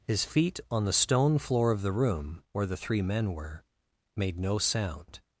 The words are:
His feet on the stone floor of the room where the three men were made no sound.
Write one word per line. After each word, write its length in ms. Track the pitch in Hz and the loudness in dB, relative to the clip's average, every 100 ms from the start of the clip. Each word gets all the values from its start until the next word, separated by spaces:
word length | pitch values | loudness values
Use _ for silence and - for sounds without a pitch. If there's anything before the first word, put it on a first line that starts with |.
| - | -2
His 180 | 104 | -2
feet 340 | - 156 175 - - | 0 0 0 -4 -6
on 140 | 113 | -2
the 80 | 101 | 0
stone 440 | - - 127 143 151 | 0 2 4 4 2
floor 340 | - 123 117 | 2 2 4
of 120 | 107 | 2
the 80 | 98 | 0
room 520 | 98 131 82 73 85 _ | 0 0 0 -4 -10 _
where 120 | 101 | -4
the 120 | 98 92 | -2 -4
three 260 | - 110 | -2 0
men 300 | 95 107 107 | 0 0 -2
were 300 | 80 76 78 _ _ _ _ _ | -4 -8 -10 _ _ _ _ _
made 240 | - 95 85 | -4 -2 -2
no 180 | 95 107 | -2 0
sound. 640 | - 113 98 76 - - _ _ | 0 0 -2 -6 -14 -20 _ _